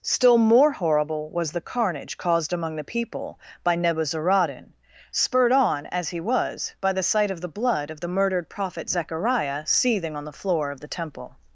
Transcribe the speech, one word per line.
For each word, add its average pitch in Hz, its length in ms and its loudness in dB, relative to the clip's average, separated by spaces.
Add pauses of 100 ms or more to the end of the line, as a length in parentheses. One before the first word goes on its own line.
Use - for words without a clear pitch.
Still 240 360 4
more 233 320 6
horrible 156 580 0
was 170 220 -2
the 170 100 -4
carnage 180 560 -4
caused 170 360 0
among 165 220 -4
the 151 140 -6
people 147 500 -6 (240)
by 175 120 2
Nebuzaradan, 160 1000 0 (380)
spurred 254 400 2
on 180 340 2
as 180 240 -4
he 170 100 -4
was 165 600 -2
by 190 120 0
the 185 100 -2
sight 214 260 0
of 175 120 -4
the 165 120 -6
blood 196 380 -2
of 156 80 -10
the 175 100 -4
murdered 185 400 0
prophet 185 400 -6
Zechariah 165 760 -2
seething 160 480 0
on 147 100 -6
the 151 80 -8
floor 160 380 -2
of 135 100 -10
the 143 80 -12
Temple. 131 460 -8 (200)